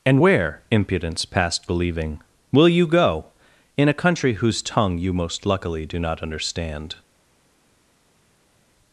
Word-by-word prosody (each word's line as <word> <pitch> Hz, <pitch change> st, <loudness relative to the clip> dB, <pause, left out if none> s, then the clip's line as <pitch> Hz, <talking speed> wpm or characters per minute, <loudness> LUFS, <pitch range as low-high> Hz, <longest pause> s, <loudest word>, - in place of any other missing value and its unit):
"And 135 Hz, +4 st, +5 dB
where, 190 Hz, 0 st, +3 dB
Impudence 95 Hz, -6 st, 0 dB
past 85 Hz, -4 st, -1 dB
believing, 85 Hz, -4 st, -4 dB, 0.3 s
will 155 Hz, +6 st, +8 dB
you 175 Hz, +1 st, +4 dB
go, 165 Hz, -, +2 dB, 0.5 s
in 145 Hz, +1 st, +4 dB
a -, -, +4 dB
country 150 Hz, -7 st, +1 dB
whose 110 Hz, 0 st, -1 dB
tongue 95 Hz, -9 st, 0 dB
you 95 Hz, +1 st, -3 dB
most 85 Hz, +2 st, -4 dB
luckily 85 Hz, -5 st, -3 dB
do 85 Hz, +3 st, -7 dB
not 80 Hz, -1 st, -4 dB
understand?" 80 Hz, 0 st, -6 dB
90 Hz, 130 wpm, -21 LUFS, 85-130 Hz, 0.5 s, will